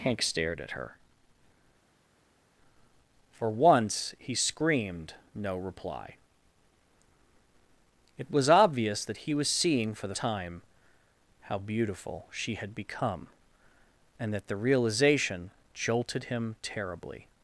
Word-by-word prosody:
Hank - - +1
stared 80 +1 0
at - - -11
her. - - -9 2.4
For 115 -1 -1
once 115 - +5
he - - -7
screamed 105 - 0 0.2
no 100 -3 -5
reply. 90 0 -10 2.0
It - - -11
was 145 -1 +3
obvious 115 - +6
that 110 +7 -9
he 150 - +1
was 145 -1 +1
seeing 125 -11 +3
for 105 - -9
the 100 - -8
time 90 -8 -4 0.9
how 100 - -3
beautiful 105 -1 -5
she - - -4
had 105 +1 -10
become, 105 - -5 0.9
and 110 -2 -5
that 100 -1 -6
the 100 - -5
realization 120 -4 +3 0.2
jolted 120 +2 -2
him 115 -3 -5
terribly. 90 -6 -8
110 Hz, 110 wpm, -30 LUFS, 100-125 Hz, 2.4 s, obvious